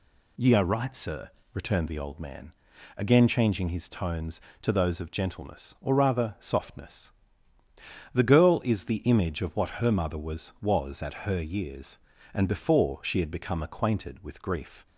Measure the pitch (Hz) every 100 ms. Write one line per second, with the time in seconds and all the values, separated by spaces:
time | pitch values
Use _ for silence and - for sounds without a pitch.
0 | _ _ _ - 123 110 90 110 131 -
1 | - 73 - _ _ 104 - 95 78 76
2 | 71 76 73 67 71 _ _ - - -
3 | 101 123 120 - 110 92 90 87 - -
4 | 92 82 82 - - _ - 98 90 82
5 | 85 - 95 - 69 - - - - 135
6 | 135 120 113 - - 107 - - 71 -
7 | - _ _ _ _ _ _ - - -
8 | - 123 117 143 180 170 131 107 - 110
9 | 120 117 85 76 87 - 90 - 120 98
10 | 80 80 78 80 - _ 101 85 69 71
11 | 73 - 107 92 80 98 78 67 67 -
12 | _ _ - - 95 101 - 156 76 67
13 | - 92 78 85 - 82 76 - 110 104
14 | - 69 92 - - 85 - - _